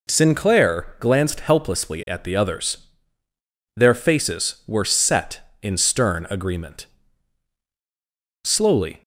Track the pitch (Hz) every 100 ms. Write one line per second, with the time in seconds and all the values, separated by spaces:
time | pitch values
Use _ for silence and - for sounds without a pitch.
0 | - - 160 147 202 226 104 85 - -
1 | 117 135 151 - - 156 - 90 - 82
2 | - 87 87 95 98 80 - - - _
3 | _ _ _ _ _ _ _ - 120 120
4 | - 156 - 85 - - - 110 98 -
5 | - 104 - - - _ 104 92 - -
6 | 113 82 82 98 95 90 78 - - _
7 | _ _ _ _ _ _ _ _ _ _
8 | _ _ _ _ - - 214 135 80 -